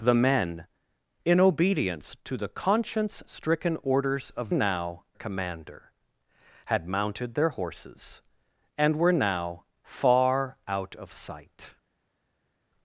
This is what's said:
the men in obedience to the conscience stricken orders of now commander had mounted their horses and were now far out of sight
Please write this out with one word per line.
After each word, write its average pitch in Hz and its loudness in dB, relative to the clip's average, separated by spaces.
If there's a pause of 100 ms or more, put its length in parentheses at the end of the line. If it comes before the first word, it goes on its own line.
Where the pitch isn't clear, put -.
the 120 6
men 110 2 (600)
in 175 6
obedience 160 2
to - -6
the 101 -4
conscience 214 -2
stricken 165 -2
orders 135 0
of 113 -4
now 95 0
commander 90 -8 (760)
had 90 0
mounted 104 -2
their 156 0
horses - -8 (560)
and 151 4
were 170 4
now 92 0 (180)
far 127 2 (100)
out 98 -4
of 95 -14
sight - -14 (1120)